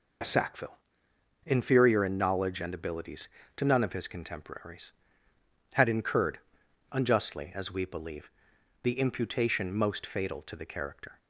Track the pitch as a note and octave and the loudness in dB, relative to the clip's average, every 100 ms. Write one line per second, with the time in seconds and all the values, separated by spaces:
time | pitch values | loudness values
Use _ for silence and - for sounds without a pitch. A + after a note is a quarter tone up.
0 | _ _ - - - - - - _ _ | _ _ 0 2 0 -10 -14 -16 _ _
1 | _ _ _ _ - B2+ - B2+ B2 G#2+ | _ _ _ _ -2 -2 6 8 8 6
2 | F#2+ F#2+ F#2+ F#2+ F#2+ F#2 F2 F2 E2+ E2 | 2 2 2 2 0 -2 -6 -6 -4 -6
3 | D#2+ D2+ - - - - C#3 B2+ G#2+ F#2 | -8 -12 -14 -16 -18 -2 2 4 2 -2
4 | - F2+ E2 D#2+ - - - F2 - _ | -6 -10 -10 -12 -10 -14 -14 -14 -16 _
5 | _ _ _ _ _ _ _ - A#2 A2+ | _ _ _ _ _ _ _ 2 4 4
6 | G#2+ B2 F2 - _ _ _ _ _ C3 | 0 0 0 -4 _ _ _ _ _ -2
7 | B2 A2 - - D2+ F2+ F#2 F#2+ F#2+ D#2+ | 2 2 2 -6 -8 -8 -6 -4 -4 -6
8 | D#2+ D2+ - _ _ _ _ _ B2 B2 | -8 -10 -14 _ _ _ _ _ -2 0
9 | C3 - A2+ - A#2+ - F#2+ G#2 G#2 G2 | -2 0 -4 0 0 0 -2 2 0 0
10 | - G#2 F#2+ C#2+ - D#2+ D#2+ - C#2+ - | -6 -4 -4 -6 -10 -14 -10 -8 -8 -10
11 | - - | -18 -18